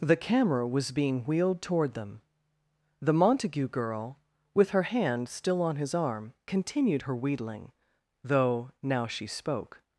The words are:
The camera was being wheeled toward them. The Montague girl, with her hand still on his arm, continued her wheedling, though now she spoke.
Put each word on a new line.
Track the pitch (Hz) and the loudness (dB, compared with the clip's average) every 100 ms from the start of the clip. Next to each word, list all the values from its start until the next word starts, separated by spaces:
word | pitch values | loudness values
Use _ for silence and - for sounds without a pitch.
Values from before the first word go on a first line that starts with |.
The | 151 165 | 4 2
camera | - 247 226 127 120 | 4 4 4 2 2
was | 135 135 | -2 -2
being | 131 143 131 | -2 0 0
wheeled | 117 160 185 180 | 0 2 2 0
toward | - 170 147 | -2 0 0
them. | 113 104 110 _ _ _ _ _ _ _ _ | -4 -12 -14 _ _ _ _ _ _ _ _
The | 139 | 2
Montague | 156 190 262 196 143 135 | 4 4 4 0 -2 -2
girl, | 135 113 110 113 139 _ _ _ | -2 -4 -6 -8 -12 _ _ _
with | 196 196 | 2 4
her | 196 | 4
hand | 175 247 165 120 123 | 2 0 2 0 -2
still | - - 180 | -4 -2 0
on | 165 | 0
his | 147 143 | -2 -2
arm, | 170 151 107 110 - - | -2 -2 -4 -10 -16 -4
continued | 190 180 294 262 143 | -2 -2 0 2 0
her | 131 | -2
wheedling, | 123 139 139 113 107 92 _ _ _ _ _ | -4 -2 -2 -6 -10 -14 _ _ _ _ _
though | 123 139 127 120 123 _ | 0 4 4 0 -6 _
now | 135 127 117 | -2 -2 -2
she | - 110 | -6 -10
spoke. | - - 123 90 - _ | -8 -4 -6 -6 -18 _